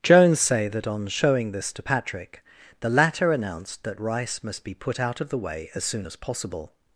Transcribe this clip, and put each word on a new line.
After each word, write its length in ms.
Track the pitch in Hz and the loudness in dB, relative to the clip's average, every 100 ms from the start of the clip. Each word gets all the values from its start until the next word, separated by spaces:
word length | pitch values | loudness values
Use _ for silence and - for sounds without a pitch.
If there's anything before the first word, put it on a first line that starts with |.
Jones 360 | - 175 175 160 | 10 10 10 6
say 280 | - 117 104 | 2 0 -2
that 200 | 110 110 | -4 -4
on 200 | 107 101 | -6 -6
showing 440 | - 151 131 110 | 0 2 2 -2
this 200 | 98 - | -6 -8
to 100 | - | -10
Patrick 600 | - 131 - 95 87 - _ - - _ | -2 -2 -2 -12 -12 -20 _ -20 -20 _
the 80 | 117 | 0
latter 440 | 127 160 - 175 | 4 4 4 2
announced 500 | 147 101 85 98 - | 2 -2 -6 -10 -10
that 160 | 110 98 | -10 -6
Rice 440 | 110 113 123 - | -4 -2 -4 -8
must 200 | 110 - | -8 -10
be 100 | - | -12
put 280 | 95 - 120 | -8 -6 -4
out 180 | 120 120 | -4 -4
of 100 | 147 | -4
the 80 | 131 | -4
way 340 | 92 80 80 | -4 -8 -8
as 80 | 95 | -8
soon 240 | - 113 | -6 -6
as 100 | 90 | -8
possible. 580 | - - 120 101 85 78 _ _ | -10 -8 -8 -6 -8 -12 _ _